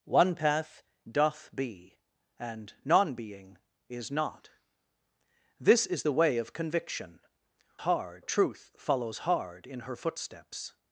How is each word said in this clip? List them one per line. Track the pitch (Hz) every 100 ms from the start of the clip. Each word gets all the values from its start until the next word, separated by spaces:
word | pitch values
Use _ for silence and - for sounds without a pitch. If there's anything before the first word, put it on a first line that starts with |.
One | - 135 185
path | 165 156 151 156 - _ _ -
doth | 139 151 - -
be, | 123 135 92 90 _ _ _ _ _
and | 120 110 104 -
Non | 135 175 190
Being | 120 110 98 98 95 _ _ _
is | 120 113
not: | 143 151 - - _ _ _ _ _ _ _ _ _ _ _
This | 131 233 -
is | 170
the | 151
way | 135 160 120
of | 113
Conviction, | - 165 165 - - 90 85 _ _ _ _ _ -
hard | 165 165 90 90
Truth | - - 170 107 - _
follows | - 135 117 110
hard | 170 170 92 90 127
in | 131
her | 120 123
footsteps. | 165 - - 87 - - - _ _